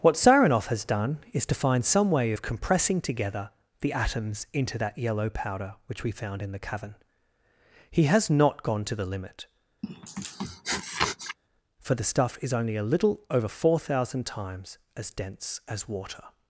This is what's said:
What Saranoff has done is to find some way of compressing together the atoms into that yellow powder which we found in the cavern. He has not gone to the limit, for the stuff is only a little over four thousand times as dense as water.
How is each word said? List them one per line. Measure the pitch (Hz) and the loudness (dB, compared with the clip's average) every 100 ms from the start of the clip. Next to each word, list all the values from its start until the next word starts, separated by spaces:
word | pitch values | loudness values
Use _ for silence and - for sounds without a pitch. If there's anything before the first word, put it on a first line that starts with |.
What | 165 | 4
Saranoff | 151 247 277 208 117 - | 8 8 8 8 4 2
has | 113 | -4
done | - 107 110 151 - | 0 0 0 -4 -4
is | 143 | -4
to | - | -2
find | - 135 127 | 0 2 2
some | 117 202 202 | 4 2 4
way | 151 117 | 2 2
of | 107 | -2
compressing | - 117 - 185 - 185 | -4 -6 0 2 2 0
together | - 113 101 101 98 _ _ _ | -2 -4 -4 -6 -10 _ _ _
the | 143 | -4
atoms | 139 110 120 107 104 - | -2 -2 -2 -4 -8 -6
into | 147 127 113 | -4 -4 -2
that | 107 - | -4 -2
yellow | 117 107 110 | -2 0 -2
powder | - 107 98 98 101 - | -4 -6 -6 -8 -12 -14
which | 117 | -6
we | 117 | -6
found | - 104 98 | -6 -8 -6
in | 98 | -8
the | 98 | -8
cavern. | - 104 104 104 _ _ _ _ _ _ _ _ _ | -8 -8 -8 -16 _ _ _ _ _ _ _ _ _
He | - | 2
has | 143 208 - | 6 4 4
not | 147 147 - | 6 4 4
gone | - 107 | -2 -2
to | 104 | -2
the | 107 92 | -4 -4
limit, | 98 95 - - _ _ _ - - - - - - 190 - - - - - - - - - _ _ _ _ | -6 -8 -16 -20 _ _ _ -14 -14 -14 -12 -12 -10 -10 -8 -6 -6 -6 -4 -4 -4 -12 -16 _ _ _ _
for | - 120 | -4 -2
the | |
stuff | 104 - 123 - | 0 0 0 -2
is | 131 | -4
only | 117 113 107 | -2 0 -2
a | |
little | 104 170 208 - _ | 0 4 2 0 _
over | 131 107 | 0 0
four | - 165 165 | 2 2 2
thousand | - 135 123 131 120 | 0 0 0 -4 -6
times | - 95 92 98 - _ - | -8 -8 -10 -14 -20 _ -12
as | 110 | -10
dense | - 98 90 - - - | -8 -8 -8 -12 -12 -8
as | 107 - | -10 -6
water. | 98 - - - _ | -8 -8 -14 -18 _